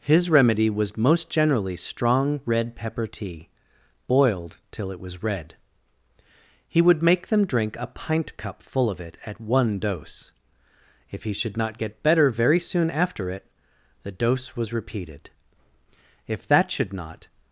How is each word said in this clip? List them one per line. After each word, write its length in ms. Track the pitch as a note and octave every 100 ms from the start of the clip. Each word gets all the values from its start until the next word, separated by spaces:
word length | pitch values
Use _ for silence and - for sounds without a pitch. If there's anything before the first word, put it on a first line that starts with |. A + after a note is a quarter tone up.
His 300 | - D#3+ F3
remedy 360 | D#3 B2 G#2+ A2
was 260 | G#2 G#2 -
most 320 | A#2+ E3 -
generally 460 | D#3 D#3 B2+ F#2+
strong 680 | F2 - - A#2+ C3 C#3 D3
red 320 | A#2+ A2+ A#2
pepper 300 | - A2+ -
tea, 460 | A2+ - G2 E2 - _ _ _ _ _ -
boiled 500 | B2+ C3+ F#2 E2+ - _
till 200 | - F#2+
it 80 | F#2
was 220 | F#2 F2
red. 340 | A2 F#2+ D2+ - _ _ _ _ _ _ _ _ _ _ _
He 120 | E3
would 220 | E3+ D#3+
make 240 | E3 F3+ -
them 180 | G#3+
drink 300 | G3 A#2+ G#2+ -
a 100 | A#2+
pint 500 | - - D#3+ D#3 -
cup 260 | G#2 -
full 260 | - C3+ A#2+
of 120 | E2+
it 160 | E2+ -
at 160 | - G2+
one 360 | A2 C3 A#2 G2+
dose. 540 | G#2 F2 C#2 - - _ _ _ _ _ _ _ _
If 140 | G2
he 80 | A2
should 240 | G2 A2 G#2+
not 220 | A2+ G#2
get 260 | G#2+ -
better 260 | D3+ E3 C#3
very 300 | A#2+ A#2+ F3
soon 320 | - F3 E3
after 360 | C#3+ F3+ - F2+
it, 180 | F#2+ _ _ _ _ _ _
the 80 | G2+
dose 440 | F#2 A#2 C3 - A#2+
was 160 | A2
repeated. 580 | A#2 - G#2+ E2 D2 - _ _ _ _ _ _ _ _ _ -
If 180 | A2 -
that 240 | D3 F3+
should 240 | - G2
not 340 | F#2+ D#2+ F2 - _ _